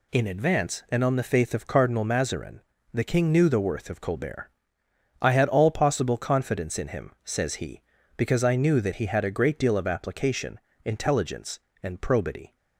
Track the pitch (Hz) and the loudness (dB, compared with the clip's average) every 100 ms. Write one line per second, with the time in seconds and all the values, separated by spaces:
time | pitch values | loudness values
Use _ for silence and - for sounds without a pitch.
0 | _ 123 107 92 147 165 85 - _ 120 | _ -2 -2 -2 0 0 -2 -8 _ 0
1 | 127 127 123 127 120 117 - 139 127 117 | 2 0 2 2 2 -2 2 2 4 0
2 | 107 120 131 80 52 55 _ _ _ 117 | 0 0 0 -4 -10 -18 _ _ _ -4
3 | - 170 165 160 175 120 98 73 - 90 | 0 2 4 4 6 4 0 -4 -8 -8
4 | - 82 73 - - _ _ _ _ _ | -6 -6 -6 -10 -16 _ _ _ _ _
5 | _ _ 131 127 135 143 156 - 147 - | _ _ 2 4 4 6 4 4 0 2
6 | 127 120 - 135 - 104 78 - 73 78 | 0 -2 0 0 0 -4 -4 -6 -6 -10
7 | 52 _ - - 78 - 78 57 _ _ | -12 _ -8 -4 -4 -6 -10 -12 _ _
8 | _ - 120 127 123 127 147 143 101 - | _ -6 0 2 2 2 4 2 0 -2
9 | 104 107 101 101 131 151 127 104 92 87 | -2 0 -2 0 0 2 2 2 0 -4
10 | - - 139 127 65 - _ _ - 110 | -6 -4 -4 -2 -8 -14 _ _ -8 -4
11 | - 139 80 60 52 - _ _ 95 90 | 0 0 -2 -8 -12 -14 _ _ -10 -10
12 | - 123 80 - - _ _ | 0 0 0 -8 -16 _ _